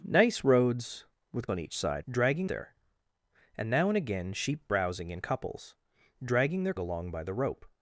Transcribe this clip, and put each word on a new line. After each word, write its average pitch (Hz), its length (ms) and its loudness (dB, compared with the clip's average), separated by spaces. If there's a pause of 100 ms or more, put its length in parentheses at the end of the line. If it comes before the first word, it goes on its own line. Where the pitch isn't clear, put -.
Nice 214 400 4
roads 123 640 4 (260)
with 120 180 -4
on 95 100 -2
each 76 180 -8
side, 73 340 -2
dragging 131 380 2
there? - 260 -6 (840)
and 110 100 -4
now 147 200 2
and 214 100 2
again 95 340 -2
sheep - 360 -4
browsing 90 420 0
in 87 100 -8
couples, - 540 -6 (500)
dragging 135 380 2
their 190 160 0
along 87 320 -4
by 82 120 -6
the 92 120 -4
rope." 127 320 -2 (160)